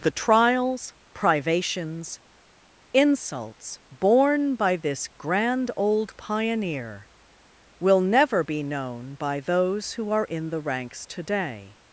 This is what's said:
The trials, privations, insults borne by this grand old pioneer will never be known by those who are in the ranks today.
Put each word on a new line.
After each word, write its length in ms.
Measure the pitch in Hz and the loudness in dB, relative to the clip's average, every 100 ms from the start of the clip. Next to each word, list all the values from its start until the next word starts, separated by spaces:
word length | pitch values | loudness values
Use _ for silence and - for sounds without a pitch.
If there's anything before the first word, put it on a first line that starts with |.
The 100 | 160 | 0
trials, 840 | - - 220 233 254 254 254 - _ _ | 0 4 6 6 2 0 -4 -10 _ _
privations, 1040 | - 196 151 147 170 180 185 160 165 165 - _ _ _ _ _ _ _ | 0 2 2 2 0 0 -6 -6 -8 -10 -14 _ _ _ _ _ _ _
insults 880 | 262 294 285 - 139 110 - - - _ | 2 4 2 -4 -8 -10 -12 -18 -18 _
borne 640 | 131 190 240 277 294 285 254 | 0 4 6 6 2 0 0
by 180 | 196 | 0
this 320 | 180 151 139 - | 0 -2 -4 -8
grand 640 | _ 147 190 233 254 247 - | _ -2 0 0 -2 -2 -2
old 400 | 208 214 214 - | 0 0 -2 -10
pioneer 920 | - 214 220 226 190 143 117 101 - _ _ _ _ _ _ _ | -6 -4 -2 -2 -4 -6 -8 -14 -18 _ _ _ _ _ _ _
will 220 | 185 190 | 4 6
never 420 | 185 233 294 196 | 6 4 4 2
be 220 | 156 151 | 0 -4
known 540 | 143 147 131 120 127 | -4 -4 -6 -8 -12
by 260 | 139 143 143 | -6 -4 -4
those 520 | 139 180 185 208 208 | 0 2 2 -2 -6
who 180 | - 214 | -8 -2
are 140 | 214 | -2
in 240 | 214 165 160 | -2 -4 -4
the 120 | 160 | -4
ranks 440 | 147 127 123 - | -4 -4 -6 -14
today. 720 | - - 160 202 165 107 98 - _ | -14 -12 -4 -4 -4 -8 -16 -20 _